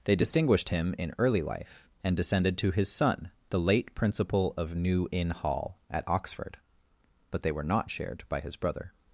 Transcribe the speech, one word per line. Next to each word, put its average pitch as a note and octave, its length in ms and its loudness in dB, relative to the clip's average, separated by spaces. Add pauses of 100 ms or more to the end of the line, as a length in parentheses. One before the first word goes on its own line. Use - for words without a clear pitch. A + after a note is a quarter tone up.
They G#2 100 6
distinguished A2+ 540 4
him F2 280 0
in E2+ 200 -4
early A2+ 240 4
life - 460 -8 (160)
and F#2 120 2
descended F#2 420 2
to G2 140 2
his G2 180 2
son, A#2 420 0 (180)
the F#2+ 100 0
late G2 340 2
Principal G2+ 600 0
of E2+ 200 -4
New F2+ 360 2
Inn E2+ 200 0
Hall, - 460 -4 (120)
at D2+ 180 -4
Oxford, - 500 -6 (720)
but - 120 -4
they D#2+ 100 0
were D2+ 120 -4
not F#2 260 0
shared - 400 -8
by C#2+ 100 -2
his C#2+ 160 -8
brother. - 380 -6 (200)